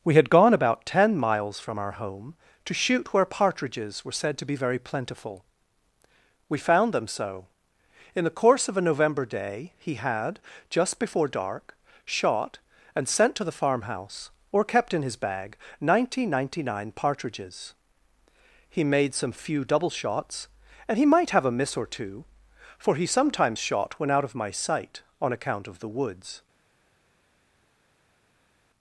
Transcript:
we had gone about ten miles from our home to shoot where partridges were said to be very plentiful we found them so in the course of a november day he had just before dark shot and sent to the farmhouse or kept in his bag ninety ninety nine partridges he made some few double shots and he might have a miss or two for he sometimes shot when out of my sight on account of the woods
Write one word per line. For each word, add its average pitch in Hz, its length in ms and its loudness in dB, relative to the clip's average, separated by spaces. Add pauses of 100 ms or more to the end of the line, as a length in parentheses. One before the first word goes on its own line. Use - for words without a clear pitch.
we 156 120 4
had 151 160 8
gone 202 220 8
about 123 340 2
ten 208 280 4
miles 107 440 0
from 110 180 -8
our 101 140 -6
home 104 420 -10 (320)
to - 80 -6
shoot - 400 0
where 190 120 6
partridges 131 800 -2
were 131 80 -10
said 151 280 -2
to - 80 -8
be 143 80 -2
very 127 240 -2
plentiful 120 640 -8 (1040)
we 151 80 -2
found 190 340 4
them 117 160 -2
so 95 380 -8 (720)
in 180 80 -2
the 165 120 -2
course 247 320 6
of 196 100 -2
a 190 40 2
november 151 460 2
day 101 500 -6
he 156 180 -6
had 120 440 -4 (320)
just 170 260 0
before 180 300 0
dark 104 480 -6 (280)
shot - 540 0 (380)
and 135 120 -2
sent - 280 2
to - 80 -4
the 165 80 -4
farmhouse 113 800 -4 (200)
or 202 120 2
kept 233 320 2
in 156 80 0
his 127 140 -6
bag 98 380 -6 (240)
ninety 233 460 0
ninety 139 380 -2
nine 107 320 -6
partridges 117 800 -6 (920)
he - 160 -2
made 143 300 2
some 127 180 -4
few 147 320 -6
double 156 280 0
shots - 560 -6 (400)
and 220 100 -2
he 277 80 4
might 320 240 6
have 170 160 2
a 127 60 2
miss 127 260 -2
or 120 80 -4
two 104 400 -10 (540)
for - 160 2
he 170 100 -2
sometimes 165 540 2
shot - 400 -2
when 143 120 -2
out 139 140 2
of 131 100 -10
my 107 160 -4
sight - 520 -6 (180)
on 127 140 0
account 110 340 -6
of 92 120 -16
the 113 100 -10
woods 107 520 -8 (2500)